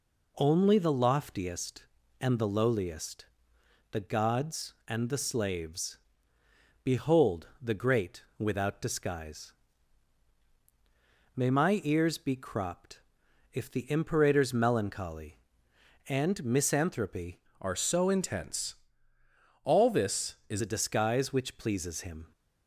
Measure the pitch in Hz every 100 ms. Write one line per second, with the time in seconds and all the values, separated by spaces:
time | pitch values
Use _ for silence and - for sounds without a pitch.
0 | _ _ _ - 143 165 196 208 170 135
1 | 123 143 - - 90 87 - - _ _
2 | _ _ 131 120 107 101 117 110 90 80
3 | - - - _ _ _ _ _ _ 113
4 | 95 113 110 120 156 - - _ - 113
5 | 120 135 - 123 98 90 80 90 - -
6 | _ _ _ _ _ _ _ _ 131 127
7 | - 165 123 85 - _ 117 101 123 127
8 | 87 - _ _ 107 101 101 - 120 -
9 | 104 85 78 76 - _ _ _ _ _
10 | _ _ _ _ _ _ _ _ _ _
11 | _ _ _ 127 127 135 165 208 147 156
12 | 165 151 - 131 - 110 92 - _ -
13 | _ _ _ _ _ 131 - 131 - 151
14 | 160 160 147 143 127 123 117 117 104 -
15 | 90 80 78 - _ _ _ _ _ _
16 | - 135 156 202 127 131 - 143 170 -
17 | 98 95 87 - _ _ 95 90 - 175
18 | 185 190 175 95 - - - - _ _
19 | _ _ _ _ _ _ - 170 247 180
20 | 95 - - - _ 104 104 107 - 113
21 | 110 123 131 135 127 - 117 98 90 82
22 | 87 80 82 _ _ _